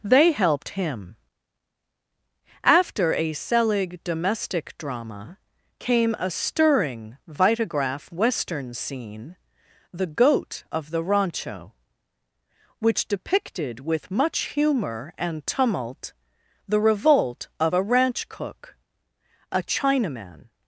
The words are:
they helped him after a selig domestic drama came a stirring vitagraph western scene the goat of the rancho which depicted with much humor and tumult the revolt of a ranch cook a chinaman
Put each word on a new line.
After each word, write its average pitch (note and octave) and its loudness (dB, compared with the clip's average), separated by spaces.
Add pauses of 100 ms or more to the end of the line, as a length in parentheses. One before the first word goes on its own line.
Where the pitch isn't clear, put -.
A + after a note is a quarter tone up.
they C4+ 6
helped F3 0
him B2 -4 (1500)
after G#3 4
a D#3+ 0
selig G3+ 0
domestic F3 -2
drama A#2 -8 (400)
came A#3 2
a F3+ -2
stirring C#3+ 0 (120)
vitagraph D#3 0
western E3 -2
scene A#2+ -8 (580)
the F3 -2
goat A3 2
of D3+ -4
the E3 -2
rancho E3 -4 (1040)
which A3 0
depicted D3+ -2
with D#3 -2
much - -2
humor F#3+ 0
and E3 -4
tumult D3 -2 (540)
the G#3 2
revolt G#3+ 2 (100)
of D#3+ 2
a F#3 2
ranch B3 0
cook - -10 (720)
a F#3 0
chinaman B2+ -2 (180)